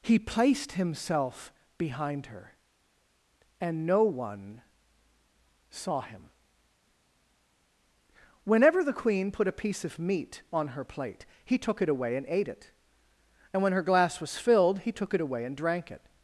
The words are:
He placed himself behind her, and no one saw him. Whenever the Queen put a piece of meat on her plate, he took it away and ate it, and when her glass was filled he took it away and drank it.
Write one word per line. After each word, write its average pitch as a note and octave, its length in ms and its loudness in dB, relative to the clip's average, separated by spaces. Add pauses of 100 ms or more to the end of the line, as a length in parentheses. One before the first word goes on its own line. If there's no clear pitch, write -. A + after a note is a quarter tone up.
He A3+ 160 4
placed A#3 560 0
himself D#3+ 800 -2 (240)
behind C#3+ 500 -4
her, G2 280 -16 (1040)
and E3 260 -4
no F#3+ 180 4
one A2+ 580 -4 (1080)
saw D3+ 320 -4
him. - 300 -16 (2000)
Whenever C#4+ 400 6
the C#4+ 100 0
Queen G3+ 380 0
put G3 160 -8
a F#3+ 40 -2
piece - 340 -4
of D#3+ 140 -8
meat F3 420 -4 (100)
on D3+ 180 -2
her C3 140 -8
plate, B2 440 -10 (180)
he B3+ 140 0
took G#3+ 240 -2
it E3+ 80 2
away B2 260 0
and C3+ 120 -6
ate F#3 200 0
it, - 240 -14 (800)
and F#3+ 100 0
when F#3+ 120 2
her F#3 80 2
glass F3+ 400 4
was - 160 -8
filled G3 420 6
he A#3 120 -4
took - 220 -4
it F#3 60 0
away B2+ 240 -4
and C3+ 140 -8
drank E3 340 -4
it. - 100 -16 (220)